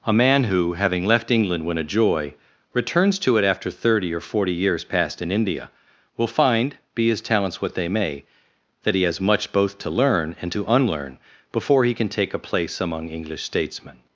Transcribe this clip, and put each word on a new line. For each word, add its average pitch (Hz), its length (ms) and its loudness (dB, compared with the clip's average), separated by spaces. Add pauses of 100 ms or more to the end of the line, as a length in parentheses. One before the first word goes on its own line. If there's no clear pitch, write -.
A 110 100 0
man 131 320 4
who, 90 280 0
having 90 320 0
left 113 240 2
England 95 340 0
when 82 140 -2
a 80 60 -2
joy, 82 500 0 (400)
returns 180 460 0
to 120 180 2
it 101 80 2
after 95 240 0
thirty 95 460 0
or 85 40 -4
forty 95 340 -2
years 87 300 0
passed 85 380 -2
in 87 100 -2
India, 92 380 -2 (480)
will 117 100 0
find, 127 500 2 (180)
be 113 140 2
his 110 120 0
talents 101 400 0
what 95 140 -4
they 87 120 -2
may, 87 380 -2 (560)
that 101 140 0
he 92 80 4
has 87 180 0
much 101 300 0
both 98 260 2
to - 140 -6
learn 90 500 0
and 87 100 -4
to 104 160 -4
unlearn 85 520 0 (320)
before 127 340 2
he 120 80 2
can 110 160 -2
take - 240 -2
a 98 60 -6
place - 420 -4
among 82 280 -4
English 80 340 -8
statesmen. 69 580 -6 (140)